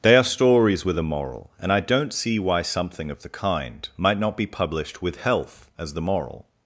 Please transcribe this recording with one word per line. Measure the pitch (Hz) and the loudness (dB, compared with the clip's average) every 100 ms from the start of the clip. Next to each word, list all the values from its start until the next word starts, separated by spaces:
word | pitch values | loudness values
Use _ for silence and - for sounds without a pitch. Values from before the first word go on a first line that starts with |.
They | 110 | 8
are | 127 | 6
stories | 123 - 127 123 110 92 | 6 2 6 6 6 2
with | 92 82 | 0 -2
a | |
moral, | 80 76 67 60 - _ | -2 -4 -6 -10 -16 _
and | 92 | 0
I | 101 | 0
don't | 87 127 147 | 2 0 0
see | - 117 110 | -4 -2 0
why | 92 87 | 2 0
something | 87 92 90 - 76 | 0 -4 -6 -6 -10
of | 71 | -10
the | - | -14
kind | - 101 82 64 58 - - | -6 -2 -2 -4 -12 -14 0
might | 92 101 | 0 2
not | 107 | -2
be | - 101 | -2 -6
published | - 87 78 76 - | -2 -2 -2 -6 -6
with | 90 - | -6 -2
health | 127 107 67 - - - | 0 0 -2 -16 -20 -12
as | 80 | -8
the | 78 | -6
moral." | 85 95 64 - _ _ | -2 -2 -4 -12 _ _